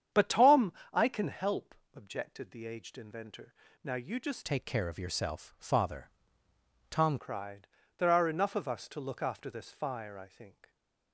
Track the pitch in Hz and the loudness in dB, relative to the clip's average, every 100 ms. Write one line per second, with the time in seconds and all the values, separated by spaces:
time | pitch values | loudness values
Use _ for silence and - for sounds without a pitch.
0 | _ - - - 262 285 202 - - 180 | _ 2 4 8 8 8 4 -4 -4 2
1 | 247 - 170 - 196 160 - - _ 127 | 2 2 -4 -2 -2 -2 -6 -20 _ -20
2 | 98 135 - - 113 120 113 113 - - | -8 -8 -8 -10 -12 -10 -10 -10 -12 -14
3 | 107 113 113 - 123 _ - _ 147 127 | -12 -12 -12 -16 -18 _ -20 _ -6 -4
4 | 123 247 285 - - 139 - 120 87 85 | -4 -4 -4 -6 -4 -4 0 -2 -2 -4
5 | 90 - 92 78 - _ - 123 90 69 | -4 -2 -4 -6 -12 _ 0 2 2 -4
6 | - _ _ _ _ _ _ _ _ - | -14 _ _ _ _ _ _ _ _ 2
7 | 160 143 - 107 101 101 _ _ _ _ | 2 2 -4 -8 -8 -14 _ _ _ _
8 | 175 175 165 160 196 208 139 117 - 156 | 4 6 4 2 0 0 -4 -6 -6 -8
9 | 131 127 139 107 135 110 - - 143 123 | -6 -4 -4 -4 -10 -10 -14 -6 -6 -4
10 | 107 101 95 - 104 _ - _ _ _ | -8 -12 -14 -18 -20 _ -20 _ _ _
11 | _ | _